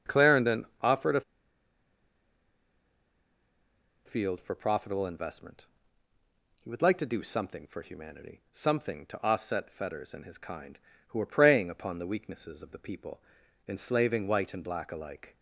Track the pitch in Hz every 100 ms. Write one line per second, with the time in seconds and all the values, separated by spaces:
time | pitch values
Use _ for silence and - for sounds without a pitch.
0 | - 139 147 143 117 113 - _ 113 135
1 | 156 139 - _ _ _ _ _ _ _
2 | _ _ _ _ _ _ _ _ _ _
3 | _ _ _ _ _ _ _ _ _ _
4 | - 120 95 90 - 92 110 107 101 98
5 | 95 82 82 - 82 - - _ _ _
6 | _ _ _ _ _ _ - 117 175 180
7 | 135 110 - 113 98 80 76 85 - 80
8 | 78 73 76 - _ - 156 151 - 76
9 | 73 - 107 110 - 107 - - 95 80
10 | 67 71 71 - - 82 69 - _ -
11 | _ 117 104 - 147 135 87 85 98 87
12 | 87 107 - 85 - 76 78 - - 92
13 | 82 - _ _ _ _ - 98 - 120
14 | 120 113 98 104 95 92 87 85 78 80
15 | 76 67 - _